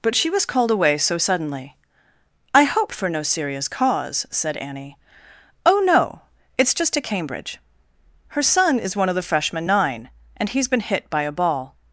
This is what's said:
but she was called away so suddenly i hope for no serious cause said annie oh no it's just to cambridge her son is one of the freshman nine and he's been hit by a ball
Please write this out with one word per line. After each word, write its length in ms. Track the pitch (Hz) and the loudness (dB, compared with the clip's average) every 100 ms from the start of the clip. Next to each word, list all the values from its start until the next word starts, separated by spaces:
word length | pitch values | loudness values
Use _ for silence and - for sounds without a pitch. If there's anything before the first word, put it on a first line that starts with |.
but 140 | 226 | 2
she 140 | 220 330 | 0 0
was 160 | 392 | 0
called 260 | - 262 233 | 0 2 2
away 260 | 214 156 147 | 4 4 2
so 220 | - 170 | 0 0
suddenly 580 | - 180 156 139 135 _ _ _ _ _ _ _ _ | 0 0 -2 -6 -10 _ _ _ _ _ _ _ _
i 80 | 277 | 4
hope 280 | 285 - 427 | 4 2 -2
for 160 | - 185 | -4 -4
no 140 | 160 | -2
serious 460 | 151 - 143 139 135 | -2 -4 -4 -4 -6
cause 580 | - 262 170 131 - - | 0 0 0 -2 -6 -6
said 260 | - 208 - | -4 -4 -6
annie 400 | 139 139 139 - _ - - - _ _ | -8 -10 -12 -18 _ -20 -20 -20 _ _
oh 160 | - 403 | 2 4
no 380 | 381 302 135 - _ _ _ - | 4 2 2 -6 _ _ _ 0
it's 160 | 254 | 0
just 200 | - 320 | 0 -2
to 80 | 294 | -2
cambridge 580 | - 196 151 101 - - _ _ _ _ _ _ _ | -4 -6 -4 -8 -10 -14 _ _ _ _ _ _ _
her 120 | 294 | -2
son 380 | 269 370 370 254 | 2 4 4 2
is 160 | 190 | 0
one 140 | 202 185 | 0 0
of 60 | |
the 60 | 180 | 0
freshman 480 | - 156 - 165 170 | 0 0 0 -4 0
nine 420 | 202 156 117 120 - - - | 2 2 -4 -14 -20 -20 -6
and 140 | 208 | -2
he's 180 | 262 262 | -2 0
been 180 | 254 - | -2 0
hit 240 | 196 _ | -4 _
by 120 | 151 | -2
a 100 | 147 | -2
ball 420 | 147 175 139 131 _ _ | 0 0 0 -6 _ _